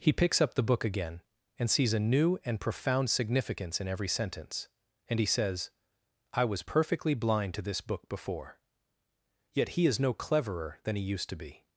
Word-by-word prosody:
He 160 - +6
picks 175 +2 +4
up 150 -6 +3
the 135 - +3
book 120 +1 +2
again, 90 -6 -3 0.4
and 120 -2 +1
sees 120 -4 +5
a 110 - +2
new 145 - +3
and 115 -4 -2
profound 130 0 0
significance 110 -8 0
in 100 - -5
every 95 +1 -3
sentence, 90 - -3 0.4
and 115 -1 -1
he 110 - +3
says: 95 -6 +1 0.6
"I 125 - +3
was 100 -7 -1
perfectly 155 - +1
blind 110 -5 0
to - - -4
this 100 -2 -3
book - - -6
before." - - -7 0.9
Yet - - +1
he 175 -1 +4
is 130 - +2
no 135 -2 +2
cleverer 95 - -2
than 110 - -1
he 100 - -2
used 95 -1 -3
to - - -6
be. - - -14
110 Hz, 190 wpm, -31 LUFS, 100-135 Hz, 0.9 s, He